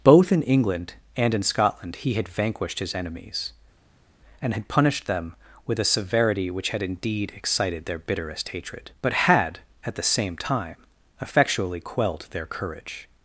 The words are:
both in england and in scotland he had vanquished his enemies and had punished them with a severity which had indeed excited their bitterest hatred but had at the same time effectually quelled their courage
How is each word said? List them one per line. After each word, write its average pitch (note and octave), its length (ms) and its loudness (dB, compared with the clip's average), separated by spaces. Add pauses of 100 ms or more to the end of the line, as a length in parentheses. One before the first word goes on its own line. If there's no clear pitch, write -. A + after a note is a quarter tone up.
both E3 280 10
in F3 120 4
england G2 520 0 (200)
and A#2+ 200 2
in G2+ 80 0
scotland G2 540 0
he B2 180 -2
had G2+ 120 -2
vanquished G#2 520 -4
his F#2 160 -6
enemies F2+ 580 -8 (880)
and A2+ 140 -2
had A2 140 -6
punished C#3+ 400 2
them E2+ 260 -4 (320)
with A2+ 140 -2
a G#2 40 0
severity G2+ 680 2
which F#2+ 180 -4
had G2 140 -4
indeed G2+ 520 -4
excited E2+ 500 -2
their E2+ 120 -4
bitterest D#2+ 520 -6
hatred - 520 -12
but B2 120 -2
had G2+ 460 2 (260)
at A#2 100 -6
the - 80 -8
same F#2 340 -2
time F2+ 380 -4 (460)
effectually F#2 580 0
quelled F2 520 -2
their E2 160 -8
courage - 600 -10 (180)